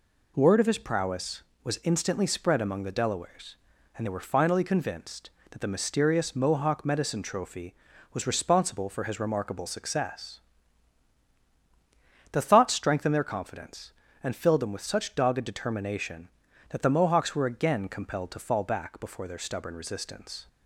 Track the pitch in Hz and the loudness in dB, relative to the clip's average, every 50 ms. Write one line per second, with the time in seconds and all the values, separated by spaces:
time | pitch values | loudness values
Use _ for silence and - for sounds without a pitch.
0 | _ _ _ _ _ _ _ 139 135 160 202 220 220 226 220 - - - 120 98 | _ _ _ _ _ _ _ 6 6 8 8 8 6 4 2 0 -2 -2 0 0
1 | 95 95 92 90 - - - - _ _ _ _ _ 117 110 - - 165 170 165 | 0 0 -2 -4 -6 -10 -10 -12 _ _ _ _ _ -6 -6 -2 0 0 0 2
2 | - 185 170 - 196 180 - - - 180 160 123 107 101 98 98 98 98 95 120 | 2 -2 0 0 0 0 0 0 2 2 2 2 2 -2 -2 -4 -6 -4 -2 0
3 | 117 113 101 87 85 - - - - - - _ _ _ _ _ _ _ _ - | 0 0 0 -4 -8 -12 -18 -20 -20 -20 -20 _ _ _ _ _ _ _ _ -6
4 | 117 104 92 92 - - - 131 156 170 180 185 180 - 196 185 143 110 87 80 | -6 -4 -4 -6 -6 0 4 4 4 4 4 2 2 2 0 0 0 -2 -6 -6
5 | - - - - - - _ _ _ _ - - - 104 98 92 - - - 143 | -12 -14 -16 -16 -18 -20 _ _ _ _ -10 -6 -4 -4 -4 -4 -4 -2 0 2
6 | 143 156 160 165 160 - - 127 127 147 160 135 143 156 147 - - 147 147 151 | 2 4 2 2 0 -2 -2 0 2 2 2 2 2 -2 -2 -2 -2 -2 -2 -2
7 | 143 - - 107 92 - - 98 90 - - 92 87 90 _ _ _ _ - - | -2 -4 -4 -6 -6 -6 -6 -6 -8 -8 -10 -12 -12 -12 _ _ _ _ -20 -20
8 | - _ _ 123 - 131 - - - - 170 185 185 - - - 95 98 - - | -20 _ _ -4 -2 -2 -2 -2 4 4 4 4 4 0 -4 -6 -6 -6 -4 -6
9 | 101 107 104 - 107 107 110 101 101 - 101 92 87 - - - - - - 151 | -4 -4 -4 -4 -2 -2 -2 -2 -2 -4 -8 -8 -6 -8 -10 -8 -8 -4 -4 -2
10 | 127 90 - - - - - - _ _ _ _ _ _ _ _ _ _ _ _ | -4 -4 -8 -14 -16 -18 -18 -20 _ _ _ _ _ _ _ _ _ _ _ _
11 | _ _ _ _ _ _ _ _ _ _ _ _ _ _ _ _ _ _ _ _ | _ _ _ _ _ _ _ _ _ _ _ _ _ _ _ _ _ _ _ _
12 | _ _ _ _ _ _ - 151 - - 202 226 254 - - - - 151 147 143 | _ _ _ _ _ _ -4 -4 4 8 8 8 8 6 0 0 2 2 2 4
13 | - 156 151 151 143 - - 98 90 - - 87 - - - - - - _ _ | 2 2 2 2 0 -2 -4 -8 -8 -8 -12 -16 -16 -16 -16 -18 -20 -20 _ _
14 | _ _ _ _ - 131 117 - - 170 160 147 127 107 101 92 - - - 110 | _ _ _ _ -6 -6 -6 2 4 4 4 4 2 -2 -4 -8 -6 -2 -2 -2
15 | - - _ - 131 127 127 131 117 117 101 - - 120 113 107 98 101 104 98 | -2 -2 _ 2 2 4 2 2 -4 -4 -8 -6 -4 -4 -4 -2 -2 -4 -4 -4
16 | - - 87 82 85 - _ _ _ _ _ - _ _ - - - 139 139 160 | -4 -6 -8 -14 -16 -20 _ _ _ _ _ -20 _ _ -6 0 2 4 4 4
17 | 185 165 170 165 - - - 151 139 123 120 - - 160 151 104 98 92 - - | 4 4 4 2 2 2 -2 0 -2 -2 0 0 0 0 0 0 -2 -6 -6 -8
18 | 98 - - 98 92 87 - 92 - - 123 107 98 - 117 95 82 - - - | -8 -6 -6 -6 -6 -8 -10 -16 -4 0 0 0 0 -2 -4 -4 -4 -10 -12 -12
19 | - - - - 95 87 87 85 - - - 92 85 87 85 82 82 - 104 92 | -12 -12 -10 -10 -10 -8 -8 -8 -8 -6 -6 -6 -8 -8 -10 -10 -8 -8 -8 -8
20 | - - - - - - - - - - _ _ _ | -8 -10 -12 -16 -14 -14 -16 -16 -16 -18 _ _ _